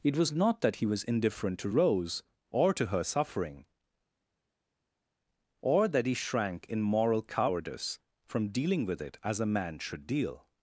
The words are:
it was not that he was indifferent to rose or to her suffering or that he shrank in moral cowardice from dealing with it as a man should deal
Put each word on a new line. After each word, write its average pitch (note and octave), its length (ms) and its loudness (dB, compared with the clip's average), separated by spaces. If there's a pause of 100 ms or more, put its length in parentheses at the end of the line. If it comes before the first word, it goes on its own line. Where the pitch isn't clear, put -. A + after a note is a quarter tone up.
it C#3+ 140 2
was D#3+ 140 2
not G3 300 2
that A2 160 2
he - 80 0
was G#2 180 0
indifferent A2 560 0
to G#2 100 -4
rose G2+ 560 2 (280)
or E3 220 4
to A#2+ 140 0
her F#2 160 0
suffering D#2+ 600 -4 (1900)
or F#3 280 2
that C3 180 2
he B2+ 80 0
shrank G2 540 -2
in A2 120 -2
moral A2 420 2
cowardice E2+ 760 -2 (260)
from G#2+ 240 -2
dealing C#3 360 0
with F2+ 160 -2
it C#2+ 240 -10
as G#2+ 160 -2
a G#2+ 60 0
man F#2 320 -2
should D2 280 -10
deal A2+ 420 -4 (140)